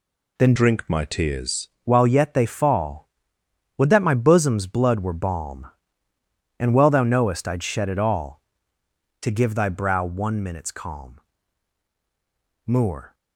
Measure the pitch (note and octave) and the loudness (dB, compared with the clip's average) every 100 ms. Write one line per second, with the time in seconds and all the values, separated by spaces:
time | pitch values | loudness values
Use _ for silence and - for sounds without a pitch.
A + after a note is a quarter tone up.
0 | _ _ _ _ B2+ A#2+ A#2+ A2 - E2 | _ _ _ _ 4 6 4 2 -2 -4
1 | D2+ - D#2 C2+ B1+ - - _ - B2 | -4 -4 -2 -4 -6 -10 -12 _ 0 2
2 | B2 C3+ D3+ C3 A#2 - D3+ A2+ D2+ D2 | 4 2 0 -2 -4 -2 0 0 -4 -12
3 | _ _ _ _ _ _ _ - C#3+ G#3+ | _ _ _ _ _ _ _ -2 2 4
4 | F#3 B2+ B2+ F3 D3 A2 F#2 A#2 B2+ A2 | 2 2 6 6 4 -2 -2 0 0 0
5 | F#2 E2+ F#2+ F2 D2+ C2 C2 _ _ _ | -4 -4 -4 -4 -8 -14 -18 _ _ _
6 | _ _ _ _ _ _ A#2+ A#2+ D3 C#3 | _ _ _ _ _ _ 2 4 4 4
7 | A#2+ B2 A2+ E2+ - F2 - - G2 F#2+ | 2 2 0 -2 -6 -8 -6 -4 -4 -2
8 | A2 F#2 C#2+ - _ _ _ _ _ _ | -2 -2 -6 -16 _ _ _ _ _ _
9 | _ _ B2+ G#2 B2 G#2+ G2+ F2+ G2 F#2 | _ _ -6 -2 -2 0 -4 -2 -2 -2
10 | F2+ F2+ G#2+ G#2+ F#2+ E2 - - F2+ D2 | -2 -4 -4 -4 -6 -8 -12 -12 -12 -12
11 | B1+ B1+ _ _ _ _ _ _ _ _ | -16 -20 _ _ _ _ _ _ _ _
12 | _ _ _ _ _ _ - B2 A2 D2 | _ _ _ _ _ _ -2 0 0 -4
13 | - _ _ | -14 _ _